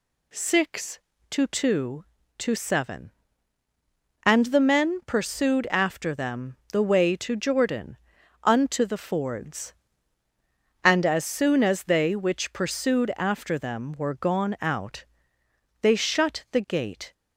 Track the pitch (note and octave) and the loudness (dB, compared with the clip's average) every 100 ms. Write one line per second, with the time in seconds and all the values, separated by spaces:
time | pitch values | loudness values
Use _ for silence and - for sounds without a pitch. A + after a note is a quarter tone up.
0 | _ _ _ - - E4+ D#4 - - - | _ _ _ -10 2 2 2 -6 -12 -14
1 | _ _ _ - C4+ - C4+ F3+ B2+ C#3+ | _ _ _ -2 -2 0 0 0 -2 -8
2 | - _ _ - - A3+ - E3+ B2+ D#2+ | -14 _ _ -8 -4 -4 0 -2 -2 -10
3 | E2 _ _ _ _ _ _ _ _ _ | -14 _ _ _ _ _ _ _ _ _
4 | _ _ G3+ A3+ A#3+ C#4 C4+ C#4+ D#4 F4+ | _ _ 4 4 6 4 4 4 2 -2
5 | - A3+ - - C#4 C4 B3+ F#3 F#3+ - | -2 -4 -4 -2 0 0 0 0 -2 -2
6 | E3+ C#3+ B2+ B2 B2+ B2+ _ G#3 G#3 G3 | -6 -4 -6 -6 -10 -14 _ -2 2 4
7 | F3 F#3 - A3+ C#4 C4 A#3+ B2 E2 - | 4 0 -4 -4 0 0 0 -2 -10 -18
8 | _ _ _ _ - A#3+ C#4 - G#3+ G#3 | _ _ _ _ 4 4 4 0 -2 -2
9 | - E3+ C3+ A2+ C#3+ - - _ _ _ | -4 -2 -2 -6 -10 -14 -14 _ _ _
10 | _ _ _ _ _ _ _ _ F#3 F3+ | _ _ _ _ _ _ _ _ 4 6
11 | E3+ D#3+ - - C#4+ D4 G#3 F#3+ - E3+ | 4 2 -2 0 2 4 2 0 0 2
12 | D#3 G3+ F#3 F#3 - - F3+ - C4 B3+ | 2 0 -2 -2 -8 -6 -6 -2 0 0
13 | A#3 - F#3+ G#3 - D#3+ B2+ A#2 C3 D3 | 0 -2 -2 -4 -4 -4 -4 -6 -8 -6
14 | C#3+ C3+ F3+ F#3 G3+ G#3 D#3+ B2+ G2 - | -6 -2 -2 0 -2 -4 -4 -4 -6 -14
15 | - _ _ _ _ _ _ _ G#3+ A3 | -20 _ _ _ _ _ _ _ 2 2
16 | - - D#4 - _ B3+ G3+ E3+ A2 F2+ | 0 0 0 -2 _ -4 -2 -4 -4 -8
17 | - _ _ | -18 _ _